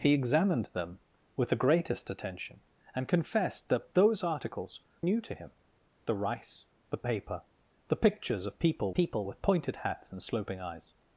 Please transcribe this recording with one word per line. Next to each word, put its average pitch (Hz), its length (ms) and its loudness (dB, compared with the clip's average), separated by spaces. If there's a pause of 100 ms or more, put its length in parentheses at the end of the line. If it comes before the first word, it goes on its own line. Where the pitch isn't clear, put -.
He 143 120 6
examined 143 600 2
them 87 280 -4 (340)
with 123 140 0
the 135 60 4
greatest 143 540 2
attention - 520 -8 (340)
and 131 120 -2
confessed 175 640 0
that - 240 0
those 208 300 4
articles 147 600 -6 (180)
new 202 200 2
to - 140 -10
him: - 160 -12 (560)
the 110 80 0
rice, 101 500 -4 (240)
the - 80 -4
paper, 101 460 -4 (460)
the - 140 2
pictures 110 440 2
of - 120 -8
people 107 360 2
people 117 340 0
with - 160 -8
pointed - 420 0
hats - 260 -4
and 92 120 -8
sloping 98 380 -4
eyes. 85 340 -10 (220)